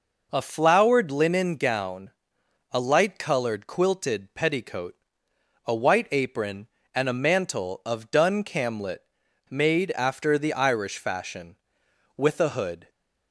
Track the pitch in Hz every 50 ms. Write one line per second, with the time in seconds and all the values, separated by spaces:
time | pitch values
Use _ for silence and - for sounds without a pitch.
0 | _ _ _ _ _ _ - 139 - - - - 156 160 170 196 214 233 247 247
1 | 208 147 135 143 156 165 175 185 185 180 170 127 143 127 113 104 98 92 92 95
2 | 95 95 _ _ _ _ _ _ _ _ _ _ _ _ - 127 127 123 143 165
3 | 196 208 _ _ - 151 147 131 123 120 110 101 - - - 175 180 190 190 185
4 | - 139 110 98 95 _ _ - 160 160 147 127 - - - 98 87 92 _ _
5 | _ _ _ _ _ _ _ _ _ _ _ _ _ - 117 113 117 147 185 226
6 | 233 - 147 139 131 127 _ - 107 101 98 98 107 _ _ _ _ _ _ 131
7 | 131 131 123 127 135 151 180 190 185 - - 117 92 90 95 - _ 113 117 110
8 | 113 _ - 147 165 185 202 208 208 - - 165 123 120 113 104 101 95 85 -
9 | _ _ _ _ _ _ _ _ _ _ 131 139 147 160 160 165 190 170 - -
10 | 123 131 - - - 151 147 147 143 156 - 127 135 135 123 110 101 95 - -
11 | - 107 92 92 90 - - 95 85 85 85 _ _ _ _ _ _ _ _ _
12 | _ _ _ - 135 151 - - 170 147 120 123 101 87 85 82 - _ _ _
13 | _ _ _ _ _ _